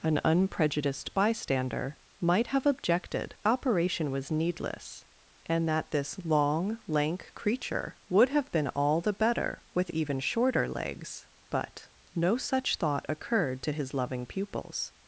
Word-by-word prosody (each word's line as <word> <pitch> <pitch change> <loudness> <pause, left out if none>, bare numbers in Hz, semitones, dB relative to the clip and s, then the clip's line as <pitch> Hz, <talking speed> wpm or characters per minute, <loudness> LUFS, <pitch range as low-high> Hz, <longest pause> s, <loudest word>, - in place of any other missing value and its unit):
An 155 -2 +3
unprejudiced 150 -5 +2
bystander 140 - 0 0.2
might 180 +7 +3
have 275 0 0
objected 250 -12 0
operation 185 - +2
was 135 +1 -4
needless, 165 +2 -3 0.4
and 165 0 +1
that 155 0 0
this 145 +5 -2
long, 160 +7 +2
lank 155 +3 0
creature 235 +5 -2
would 215 +8 +7
have 290 -1 0
been 155 -4 +1
all 145 +3 +2
the 210 +4 +1
better 220 +4 0
with 180 -1 +1
even 150 -4 -1
shorter 240 - +2
legs: - - -6 0.2
but - - -4 0.3
no 175 +5 +3
such 260 +1 0
thought 150 -5 0
occurred 155 - 0
to 150 - -1
his 145 -2 -4
loving 125 -2 -2
pupils. 195 +9 -5
165 Hz, 135 wpm, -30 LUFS, 145-210 Hz, 0.4 s, would